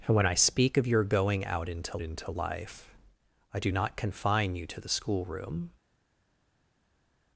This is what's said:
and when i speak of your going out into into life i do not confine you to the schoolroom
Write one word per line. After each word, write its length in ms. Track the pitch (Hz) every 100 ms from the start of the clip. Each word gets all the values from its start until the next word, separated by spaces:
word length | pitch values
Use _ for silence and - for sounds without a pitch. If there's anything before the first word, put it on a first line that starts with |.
| -
and 80 |
when 100 | 107
i 80 | 95
speak 440 | 90 - - 131 -
of 100 | 120
your 160 | 117
going 420 | 101 104 98 101
out 240 | 98 87 85
into 280 | 85 82 -
into 300 | 82 82 -
life 640 | 85 82 85 - - - - - _ _ _ _
i 80 | 104
do 120 | 98
not 260 | 95 107 -
confine 600 | 107 - 104 107 101 90
you 100 | 82
to 140 | -
the 80 | -
schoolroom 840 | - - 98 87 90 98 160 175 - _ _ _ _ _ _ _ _ _ _ _ _ _ _ _